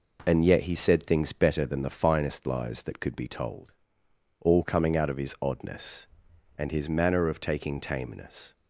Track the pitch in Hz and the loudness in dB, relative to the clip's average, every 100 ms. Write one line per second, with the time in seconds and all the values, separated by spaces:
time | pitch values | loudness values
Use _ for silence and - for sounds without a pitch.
0 | _ _ 90 82 85 90 90 85 - 85 | _ _ 2 4 6 4 2 0 4 4
1 | - 80 76 - 82 78 69 67 71 - | 4 0 0 2 2 2 -2 -2 -4 0
2 | 82 78 71 - 64 64 58 58 - - | 2 2 0 -4 -6 -4 -6 -8 -8 -6
3 | - 60 62 - 58 92 - _ _ _ | -6 -6 -10 -6 -6 -8 -18 _ _ _
4 | _ _ _ _ 85 87 82 87 80 80 | _ _ _ _ 4 4 4 0 2 2
5 | 73 67 69 - 69 64 - - - - | 0 -2 -6 -4 -4 -4 -10 -10 -10 -10
6 | - - _ - _ - 73 78 73 80 | -14 -20 _ -20 _ -8 -4 -2 0 2
7 | 87 90 82 78 - 76 76 71 - 69 | 2 2 0 -2 -4 -4 -4 -6 -4 -6
8 | 62 50 50 - - _ | -6 -12 -12 -12 -12 _